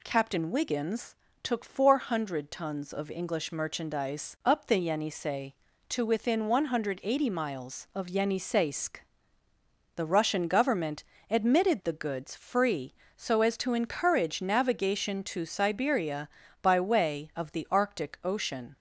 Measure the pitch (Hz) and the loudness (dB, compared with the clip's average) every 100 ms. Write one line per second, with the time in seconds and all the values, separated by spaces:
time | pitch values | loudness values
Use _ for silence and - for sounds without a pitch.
0 | - 233 226 175 160 240 320 147 151 226 | 2 0 2 -2 0 -2 0 -2 -2 -6
1 | - - _ _ - 240 - - 269 269 | -10 -20 _ _ -4 -4 -4 4 6 6
2 | - 226 208 165 147 - 160 147 143 - | 4 -2 0 -4 -4 -8 -4 -4 -6 -8
3 | 151 165 175 160 - 160 156 - 160 147 | -6 -6 -4 -4 -4 -4 -4 -4 -4 -4
4 | 135 151 - - - 302 - 196 170 156 | -4 -6 -10 -2 2 2 2 0 2 -2
5 | 156 - 156 139 139 _ _ _ _ - | -4 -4 -4 -4 -8 _ _ _ _ -4
6 | 226 220 247 226 214 247 294 240 208 190 | 0 0 0 0 2 2 2 0 -2 -4
7 | 190 269 269 175 151 135 127 - - 196 | -2 0 0 0 -4 -6 -8 -12 -10 -8
8 | 180 190 196 190 - 214 156 - - - | -4 0 0 -2 0 2 2 -2 -10 -12
9 | _ _ _ _ _ _ _ _ _ - | _ _ _ _ _ _ _ _ _ -8
10 | 156 190 226 196 170 185 247 202 160 147 | 2 2 4 0 2 2 4 0 -2 -6
11 | - - _ 226 226 294 381 240 - 151 | -14 -20 _ 0 4 4 4 0 -2 -4
12 | 151 131 - - - 247 254 165 131 _ | -6 -6 -8 -16 -4 0 2 0 -6 _
13 | - _ - 220 220 226 254 240 233 - | -20 _ 0 2 2 2 -2 0 -2 0
14 | 349 311 160 - 185 220 254 190 196 202 | 2 4 2 -2 0 2 2 0 0 -2
15 | - 196 196 185 165 - 202 208 277 262 | -2 -4 -4 -6 -6 0 0 0 0 0
16 | 156 143 151 - - _ 190 185 190 226 | -2 -4 -8 -16 -20 _ 4 4 4 4
17 | 160 147 156 - 156 - - 196 202 - | 4 -2 -8 -8 -6 -6 0 2 2 -4
18 | 147 - 180 208 - 131 123 143 | -6 -4 -4 -4 -4 -6 -10 -16